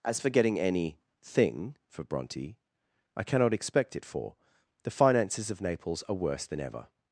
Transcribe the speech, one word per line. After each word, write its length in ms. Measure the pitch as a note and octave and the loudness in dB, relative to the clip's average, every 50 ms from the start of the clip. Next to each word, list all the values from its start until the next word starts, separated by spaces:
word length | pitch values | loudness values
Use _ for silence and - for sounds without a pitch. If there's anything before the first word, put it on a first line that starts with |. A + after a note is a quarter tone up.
| - | -4
As 160 | - A#2 - | -4 -4 -2
for 100 | - C#3 | -2 4
getting 300 | B2 B2+ A2+ A2+ G#2+ E2+ | 4 6 4 6 2 2
any 400 | F2+ F#2 F2+ F2+ E2+ D#2+ D2+ _ _ _ _ _ | 2 2 2 2 0 -2 -4 _ _ _ _ _
thing 560 | _ - - C3+ A2+ D2+ A1+ C2 F2+ B2+ C#3+ _ _ _ | _ -2 4 4 4 4 2 -6 -10 -10 -12 _ _ _
for 140 | - - C#2 | -14 -14 -8
Bronte, 540 | _ C#2+ C2+ C2 - - C2+ C2+ D#2 A2+ _ _ _ _ _ _ _ _ _ _ _ _ | _ -6 -6 -6 -8 -10 -10 -10 -10 -12 _ _ _ _ _ _ _ _ _ _ _ _
I 80 | G#2+ G#2+ | -10 -4
cannot 280 | - C#3 C3 B2 A#2 | -2 2 2 2 2
expect 440 | A2 G2+ - - - C#3+ B2 - - | 2 -2 -4 0 0 0 0 0 -8
it; 80 | - - | -12 -12
for, 320 | - - C#2+ A1 G#1 - _ _ _ _ _ _ _ _ _ _ | -8 -8 -8 -8 -8 -12 _ _ _ _ _ _ _ _ _ _
the 80 | - | -10
finances 580 | - - C#3 C3+ B2+ A#2+ G#2+ F#2+ - - G#2+ G#2+ | 4 6 6 6 8 6 2 0 -4 -8 -6 -8
of 100 | G#2 F2+ | -6 -4
Naples 440 | G2 F2+ E2+ E2 - E2+ E2+ - - - | -4 -4 -4 -4 -4 -6 -6 -6 -4 -6
are 60 | G2+ | -4
worse 320 | F#2 F2+ D2+ C#2 C#2 - | -2 -2 -2 -2 -4 -6
than 140 | - - D2 | -8 -6 -6
ever. 260 | C#2 B1+ A1 A#1 A1+ _ _ _ _ _ | -6 -6 -8 -12 -14 _ _ _ _ _